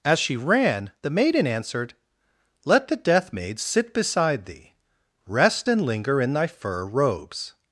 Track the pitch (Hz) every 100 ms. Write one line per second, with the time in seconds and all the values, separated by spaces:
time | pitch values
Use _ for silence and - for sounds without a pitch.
0 | 143 160 - 123 135 233 233 101 101 _
1 | 147 165 302 320 147 113 110 123 120 -
2 | _ _ _ _ _ _ - 220 - -
3 | - 180 185 95 90 110 - 220 233 233
4 | - - 160 139 95 67 - _ _ _
5 | _ _ - 110 196 - - 226 143 107
6 | 104 139 123 147 165 - 104 90 95 120
7 | 143 87 76 - - _ _